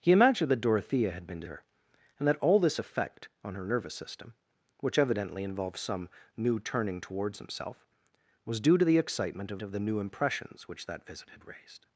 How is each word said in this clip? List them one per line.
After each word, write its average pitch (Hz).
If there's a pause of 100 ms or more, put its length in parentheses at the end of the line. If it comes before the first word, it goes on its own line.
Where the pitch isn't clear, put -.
He 175
imagined 202
that 123
Dorothea 110
had 87
been 87
to 82
her, 78 (540)
and 147
that 147
all 185
this 165
effect - (140)
on 98
her 95
nervous 113
system, - (460)
which 135
evidently 101
involved 95
some 90 (280)
new 113
turning 101
towards 98
himself, - (580)
was 113
due 156
to 175
the 160
excitement 101
of 101
of 98
the 101
new 107
impressions -
which -
that 80
visit -
had -
raised. -